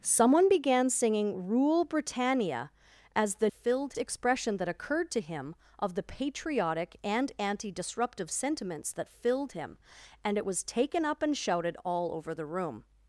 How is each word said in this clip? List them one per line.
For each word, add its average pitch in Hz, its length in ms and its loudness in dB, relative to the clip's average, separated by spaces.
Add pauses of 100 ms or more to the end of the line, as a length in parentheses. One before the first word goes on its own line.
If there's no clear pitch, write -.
Someone 294 460 6
began 262 400 4
singing 208 580 0
"Rule 294 380 4
Britannia," 247 840 0 (440)
as 208 200 2
the 208 160 2
filled 254 460 -2
expression 240 600 0
that 175 100 -2
occurred 320 440 -4
to 220 100 -2
him 151 320 -8 (240)
of 185 160 -2
the 185 80 -2
patriotic 202 1000 -4
and 226 360 0
anti 202 320 -2
disruptive 185 600 -4
sentiments 190 640 -4
that - 160 -6
filled 262 440 -2
him, 131 260 -10 (440)
and 208 140 0
it 208 80 -2
was 190 220 -4
taken 294 400 0
up 302 180 -2
and 302 140 0
shouted 170 480 0
all 175 260 -2
over 160 240 -6
the 160 100 -8
room. 151 380 -6 (260)